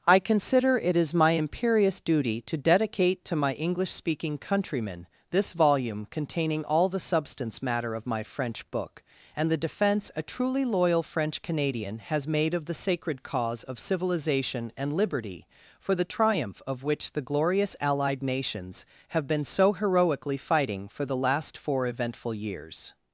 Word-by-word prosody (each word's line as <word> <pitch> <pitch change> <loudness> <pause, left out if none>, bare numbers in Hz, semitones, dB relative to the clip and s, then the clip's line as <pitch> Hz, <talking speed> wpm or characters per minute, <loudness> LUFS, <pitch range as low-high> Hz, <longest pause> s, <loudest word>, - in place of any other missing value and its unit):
I 180 +2 +11
consider 250 +6 +3
it 180 -2 +1
is 170 -2 +2
my 160 -1 +6
imperious 195 +5 +2
duty 135 -9 +1
to 140 +7 -4
dedicate 180 +3 +3
to 170 - -2
my 140 -3 +2
English 180 +5 -1
speaking 155 -2 -3
countrymen 120 - -3 0.2
this 195 +2 +1
volume 130 -10 +3
containing 155 0 -2
all 165 +5 +4
the 190 +1 -3
substance 145 - -3
matter 120 -3 -1
of 115 +2 -7
my 110 -2 -2
French 120 -1 -6
book, - - -6 0.3
and 160 +2 +1
the 160 - +2
defense 205 +5 +1
a 155 - -2
truly 260 - -1
loyal 180 -7 +3
French 155 -1 -2
Canadian 130 -10 -2
has 145 +4 -3
made 155 +1 +1
of 170 -3 -1
the 170 - -5
sacred 165 -7 -2
cause 115 -1 -2
of 130 -2 -9
Civilization 150 - -1
and 140 +2 -2
Liberty 135 - -2 0.4
for 195 - +1
the 180 -1 0
triumph 190 - +1
of 135 -1 -5
which 150 +1 -1
the 150 - -3
glorious 170 +9 +1
Allied 140 -1 +1
Nations 110 -8 -3 0.2
have 160 -5 -1
been 150 -1 +1
so 195 +7 +4
heroically 175 -9 +2
fighting 130 - 0
for 145 - -5
the 135 -2 -2
last 135 +4 0
four 135 -4 -1
eventful 120 -1 -4
years. 105 -6 -8
155 Hz, 165 wpm, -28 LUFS, 130-180 Hz, 0.4 s, I